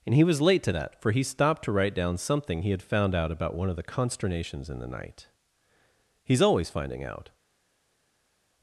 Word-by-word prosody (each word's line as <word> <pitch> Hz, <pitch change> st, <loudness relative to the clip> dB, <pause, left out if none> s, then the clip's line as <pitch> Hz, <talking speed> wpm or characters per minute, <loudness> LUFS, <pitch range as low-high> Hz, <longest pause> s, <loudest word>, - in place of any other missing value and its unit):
And 110 Hz, -, +1 dB
he 155 Hz, -, +9 dB
was 165 Hz, -4 st, +3 dB
late 185 Hz, +2 st, +6 dB
to -, -, 0 dB
that, -, -, -6 dB
for 110 Hz, -, +2 dB
he 135 Hz, +4 st, +2 dB
stopped 145 Hz, +4 st, +1 dB
to 115 Hz, -, -2 dB
write 100 Hz, 0 st, +1 dB
down 90 Hz, -1 st, -1 dB
something 100 Hz, -, -2 dB
he 105 Hz, -, -1 dB
had 95 Hz, -1 st, -3 dB
found 100 Hz, -4 st, +1 dB
out 80 Hz, -1 st, -1 dB
about 80 Hz, -, -4 dB
one 95 Hz, +3 st, -2 dB
of 90 Hz, -, -5 dB
the 85 Hz, -, -8 dB
consternations 90 Hz, -, -4 dB
in 65 Hz, -2 st, -9 dB
the -, -, -10 dB
night. 60 Hz, -1 st, -13 dB, 1.0 s
He's 130 Hz, -, +3 dB
always 200 Hz, -, +5 dB
finding 70 Hz, -4 st, -7 dB
out 65 Hz, -, -12 dB
100 Hz, 200 wpm, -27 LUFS, 85-130 Hz, 1.0 s, he